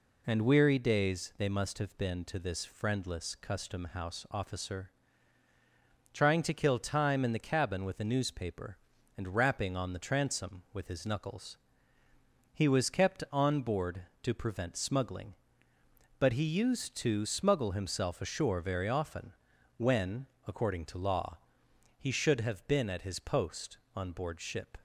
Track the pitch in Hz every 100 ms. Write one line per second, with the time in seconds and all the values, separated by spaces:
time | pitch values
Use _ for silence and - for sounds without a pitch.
0 | _ _ - 110 113 147 147 135 123 107
1 | 95 92 - - 101 101 98 - 104 -
2 | 95 90 85 98 90 85 - - 107 101
3 | 90 85 - - - 98 - 90 87 90
4 | 85 - - 104 92 98 - 95 95 _
5 | _ _ _ _ _ _ _ _ _ _
6 | _ - 147 165 160 156 143 123 - 147
7 | 147 139 127 113 - 160 127 95 95 -
8 | 107 127 123 - 90 - - - _ _
9 | _ - 92 101 135 135 98 92 92 90
10 | - 135 139 - 90 92 _ 98 - 90
11 | 107 104 98 101 - - _ _ _ _
12 | _ _ _ _ _ - 151 131 127 -
13 | 190 - - 143 143 147 117 101 90 90
14 | 90 _ - 113 - - 87 - - 139
15 | 120 92 101 - _ _ _ _ _ _
16 | _ _ 131 120 156 170 247 240 - -
17 | 123 104 107 - 196 170 110 98 95 -
18 | 90 - 98 - 143 90 85 90 98 135
19 | 151 - 98 - _ _ _ - 117 120
20 | 92 113 135 _ - - 110 90 80 90
21 | 95 92 - - _ _ _ _ _ _
22 | 139 - 156 131 113 98 - 143 110 90
23 | 98 90 - 135 87 - - - _ -
24 | 92 85 87 82 - - - -